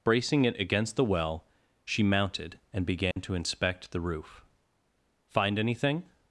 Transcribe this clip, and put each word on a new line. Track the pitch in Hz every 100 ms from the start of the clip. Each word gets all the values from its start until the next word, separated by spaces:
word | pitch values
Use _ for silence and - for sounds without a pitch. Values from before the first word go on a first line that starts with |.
Bracing | 113 117 - 147
it | 123 -
against | 92 104 110
the | -
well, | 120 90 80 80 _ _ _ _
she | - -
mounted | 101 98 98 - 82 - _
and | 101
began | 90 90 92 98
to | -
inspect | 92 85 - 92 90 -
the | 87
roof. | 85 78 - - _ _ _ _ _ _ _ _ _
"Find | 110 98 104
anything?" | 113 117 143 156 - _ _